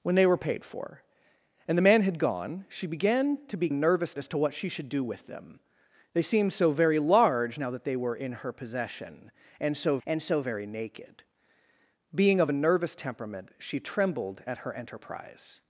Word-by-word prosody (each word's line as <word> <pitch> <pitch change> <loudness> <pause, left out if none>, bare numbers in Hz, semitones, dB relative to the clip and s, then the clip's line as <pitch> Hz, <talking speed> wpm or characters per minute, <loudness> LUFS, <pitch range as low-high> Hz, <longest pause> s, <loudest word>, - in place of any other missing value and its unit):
When 180 - +1
they 190 0 +8
were 180 -1 +5
paid - - -4
for, - - -12 0.6
and 165 - +1
the 175 - +4
man 210 +3 +9
had 190 -4 0
gone, 160 - -3
she 185 - -7
began 235 - +1
to 205 - -7
be 175 0 0
nervous 165 +4 +2
as 140 -1 -7
to 150 - -5
what 145 -1 +1
she 195 - -5
should 160 -6 -7
do 140 -1 -2
with 115 - -9
them. - - -15 0.5
They 170 - +3
seemed 205 +2 +2
so 175 -5 +3
very 160 +1 +4
large 150 - +4
now 135 -4 -4
that 125 - -9
they 135 - -2
were 125 -2 -2
in 130 -2 -7
her 120 - -8
possession, 120 -2 -9 0.3
and 150 0 -2
so 145 -1 +1
and 160 0 -2
so 155 -1 0
very 115 -7 -5
naked. 110 +1 -11 0.9
Being 195 -1 +5
of 155 -3 +3
a - - +1
nervous 170 +4 +2
temperament 115 - -9
she 140 - -6
trembled 175 - -3
at - - -6
her - - -8
enterprise. - - -13
155 Hz, 195 wpm, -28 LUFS, 130-180 Hz, 0.9 s, man